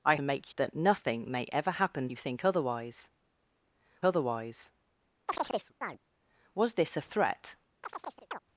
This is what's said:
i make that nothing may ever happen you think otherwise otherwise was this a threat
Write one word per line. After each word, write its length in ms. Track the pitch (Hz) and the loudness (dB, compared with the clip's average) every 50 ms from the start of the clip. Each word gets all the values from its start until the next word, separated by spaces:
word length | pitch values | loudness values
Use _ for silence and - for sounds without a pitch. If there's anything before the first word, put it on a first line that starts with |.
| _ | _
i 120 | 151 156 147 | 4 4 4
make 320 | 139 143 139 - - - - | 2 0 -2 -2 -4 -10 -2
that 180 | - 135 - - | 0 0 0 0
nothing 580 | 151 165 196 202 - - - 113 117 113 - | 4 4 4 4 4 2 -2 -2 -2 -4 -4
may 140 | 127 123 120 - - | -4 -4 -4 0 -2
ever 160 | 143 151 185 | 0 0 0
happen 400 | 165 - 196 185 - 147 131 123 | 2 2 0 0 2 -4 -4 -4
you 80 | 123 | -6
think 260 | - - 143 123 123 | -6 -6 -6 -4 2
otherwise 680 | - 190 185 175 139 127 120 117 117 120 117 - - - _ _ _ _ _ _ _ _ _ _ _ _ _ _ _ _ _ _ | 2 2 4 4 2 2 -2 -2 -4 -8 -10 -12 -12 -14 _ _ _ _ _ _ _ _ _ _ _ _ _ _ _ _ _ _
otherwise 720 | - 185 180 170 135 120 117 113 113 117 113 - - - _ _ _ _ _ _ _ _ _ _ _ - - - 302 - - 247 - - _ _ - 196 185 - _ _ _ _ _ _ _ _ _ _ _ | 2 4 4 4 2 2 -2 -2 -4 -8 -10 -12 -14 -16 _ _ _ _ _ _ _ _ _ _ _ -6 -4 -4 -4 -2 -4 -6 -6 -8 _ _ -10 -10 -10 -14 _ _ _ _ _ _ _ _ _ _ _
was 260 | 190 226 240 - - | 0 0 0 2 2
this 160 | 160 - - | 0 2 0
a 60 | 160 | -4
threat 540 | - - - 214 175 101 - - - - - _ _ _ _ _ - - - 339 - - - - - _ 403 - _ _ _ | -4 -2 0 2 2 2 0 -4 -8 -16 -16 _ _ _ _ _ -16 -12 -12 -10 -12 -12 -14 -14 -16 _ -14 -14 _ _ _